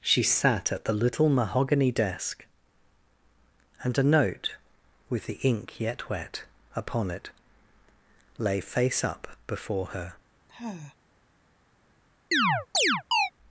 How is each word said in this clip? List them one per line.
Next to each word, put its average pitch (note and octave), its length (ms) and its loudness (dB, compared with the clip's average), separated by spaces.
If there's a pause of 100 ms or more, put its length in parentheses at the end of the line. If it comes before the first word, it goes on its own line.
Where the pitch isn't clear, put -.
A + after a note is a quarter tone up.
She - 200 2
sat - 480 2
at - 160 -4
the A2 80 2
little A#2+ 340 4
mahogany C3 640 4
desk - 540 -2 (1400)
and B2+ 140 2
a C3+ 60 4
note C#3 520 2 (540)
with A#2 160 -2
the G#2+ 160 -6
ink A2 360 -2
yet A2+ 300 -6
wet - 360 -6 (300)
upon A2 360 -2
it F2 200 -10 (1080)
lay G2 240 0
face - 420 -2
up - 240 -6 (180)
before G2 420 -4
her. F2+ 260 -8 (3250)